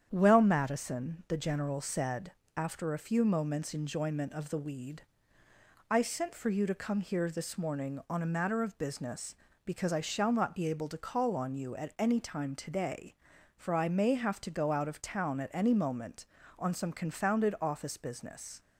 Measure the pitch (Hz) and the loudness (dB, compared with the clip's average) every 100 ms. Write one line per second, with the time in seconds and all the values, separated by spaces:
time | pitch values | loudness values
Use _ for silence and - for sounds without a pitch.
0 | _ 185 196 226 214 160 135 143 - 127 | _ 6 8 10 8 6 2 -2 -4 -4
1 | 135 165 - 160 160 147 143 143 - - | -4 -8 -4 -2 0 0 0 -2 -2 -2
2 | 131 123 180 _ _ - 160 - 165 151 | 0 -2 -6 _ _ -4 -4 -4 -4 -4
3 | - 226 226 170 151 147 151 156 151 160 | 0 4 4 4 2 -2 -2 -4 -2 -2
4 | 156 147 139 151 147 156 147 135 127 156 | 0 0 -2 -6 -4 -4 -4 -8 -10 -12
5 | - _ _ _ _ - - - _ 226 | -18 _ _ _ _ -20 -20 -20 _ 2
6 | 233 - 339 - 233 196 196 190 - 208 | 2 -2 -4 -2 0 2 0 0 -2 -2
7 | 185 185 170 165 - - 160 143 135 139 | 0 0 0 -2 -6 -4 -2 -2 -4 -6
8 | - 170 165 165 185 226 226 - 190 - | -4 -2 0 0 0 0 -2 -2 -6 -4
9 | 123 - - - _ _ - 175 180 165 | -8 -8 -10 -14 _ _ -8 -2 0 0
10 | - - 214 233 190 - 160 156 156 160 | -2 0 2 4 2 0 -2 -2 -4 -8
11 | - 247 247 165 131 135 131 120 151 - | -4 0 2 0 -2 -4 -6 -6 -8 0
12 | 226 233 - 151 143 139 - 180 170 - | 2 2 0 -4 -4 -4 -4 -2 -2 -6
13 | - _ _ - - _ - 165 165 180 | -12 _ _ -20 -20 _ 0 2 2 4
14 | 214 262 226 202 - 165 151 147 147 147 | 4 4 0 -4 -6 -2 0 2 -2 -6
15 | - 208 165 135 135 170 214 226 147 123 | -8 -4 -2 -2 -4 2 4 4 2 -2
16 | 113 - - _ - - 180 175 175 - | -8 -14 -20 _ -20 -4 -2 -2 -4 -2
17 | 165 - 196 220 214 - 160 147 147 - | -6 0 2 4 2 2 -2 -2 -6 -6
18 | 139 120 - - - - _ | -8 -8 -12 -12 -14 -16 _